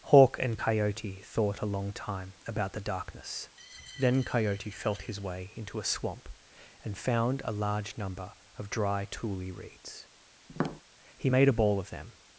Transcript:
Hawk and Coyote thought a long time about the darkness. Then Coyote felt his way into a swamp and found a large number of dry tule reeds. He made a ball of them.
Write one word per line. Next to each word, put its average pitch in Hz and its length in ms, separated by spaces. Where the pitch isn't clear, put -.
Hawk 135 340
and 117 180
Coyote 104 680
thought 104 380
a 113 60
long 98 260
time 95 420
about 104 260
the 107 80
darkness. - 680
Then 131 240
Coyote 107 480
felt - 320
his 101 160
way 95 360
into 110 240
a 101 60
swamp - 440
and 104 140
found 123 460
a 120 80
large 104 460
number 95 360
of 104 120
dry 101 360
tule 95 460
reeds. - 560
He 135 120
made 135 220
a 123 100
ball 104 220
of 92 120
them. 85 220